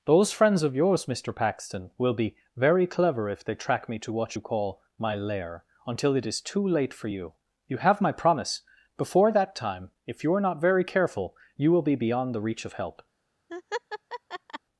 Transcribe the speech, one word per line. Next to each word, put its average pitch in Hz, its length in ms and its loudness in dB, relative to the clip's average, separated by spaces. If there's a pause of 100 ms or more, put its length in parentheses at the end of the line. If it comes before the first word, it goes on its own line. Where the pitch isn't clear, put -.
"Those 180 260 6
friends 202 320 4
of 139 120 0
yours, 175 320 2
Mister 123 240 -4
Paxton, 98 640 -4
will 123 200 2
be 107 200 -2 (200)
very 170 320 4
clever 143 420 0
if 101 140 -6
they 110 100 -4
track - 340 -2
me 113 120 -6
to - 120 -10
what 113 240 -4
you 107 80 -6
call 101 400 -6 (160)
my 110 200 -2
lair 98 480 -6 (240)
until 135 260 0
it 131 100 0
is 110 160 -4
too - 240 -4
late 151 300 -2
for - 140 -8
you! 95 260 -6 (340)
You 131 120 -6
have 202 200 4
my 165 140 2
promise. - 480 0 (380)
Before 190 320 4
that 196 240 0
time, 95 340 -6 (160)
if - 180 -10
you 160 120 2
are 202 60 0
not 175 200 -2
very 185 240 4
careful, 156 500 -2 (220)
you 147 140 4
will 175 100 6
be 147 140 2
beyond 120 400 -2
the 107 60 -4
reach 110 220 -4
of 107 100 -10
help." - 280 -8 (1800)